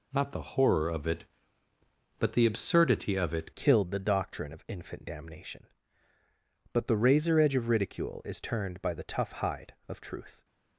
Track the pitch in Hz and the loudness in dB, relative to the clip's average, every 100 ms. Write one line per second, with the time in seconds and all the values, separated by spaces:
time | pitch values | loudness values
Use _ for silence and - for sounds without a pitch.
0 | _ 135 139 - 73 - 131 85 82 80 | _ -2 -2 -4 -4 2 4 4 2 -2
1 | 76 82 - _ _ _ _ _ _ _ | -2 -2 -6 _ _ _ _ _ _ _
2 | _ _ 120 - 113 101 - 170 156 104 | _ _ -2 2 2 2 2 4 4 2
3 | - 95 85 80 - - - 117 90 98 | 0 0 0 -2 -6 0 4 4 4 -2
4 | 98 98 90 - 73 78 - 95 - - | 0 0 -2 -8 -10 -10 -10 -10 -8 -12
5 | - 78 78 82 - - _ _ _ _ | -10 -10 -12 -14 -14 -16 _ _ _ _
6 | _ _ _ _ _ _ _ 120 - 107 | _ _ _ _ _ _ _ -4 0 2
7 | 123 147 160 160 151 135 117 113 98 - | 4 4 4 4 4 2 2 2 0 -2
8 | 69 50 - 92 - 113 98 90 90 82 | -6 -6 -10 -8 -4 -4 -4 -4 -4 -4
9 | - - 117 - 92 71 - _ - 92 | -6 -4 -4 -2 -4 -4 -12 _ -12 -10
10 | - - - - _ _ _ | -8 -10 -12 -20 _ _ _